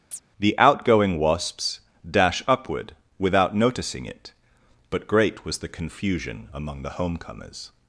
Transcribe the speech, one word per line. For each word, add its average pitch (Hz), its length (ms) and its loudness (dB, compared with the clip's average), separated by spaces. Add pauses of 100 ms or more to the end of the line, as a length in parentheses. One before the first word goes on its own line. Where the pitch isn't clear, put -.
(380)
The 101 200 2
outgoing 107 580 4
wasps - 640 -2 (300)
dash 90 380 2
upward 87 460 -2 (240)
without 92 380 2
noticing 104 500 0
it, - 280 -16 (580)
but - 160 -4
great 104 380 2
was 80 140 -6
the 80 100 -10
confusion 76 840 -6
among 71 300 -10
the 69 80 -8
homecomers. 57 800 -8 (180)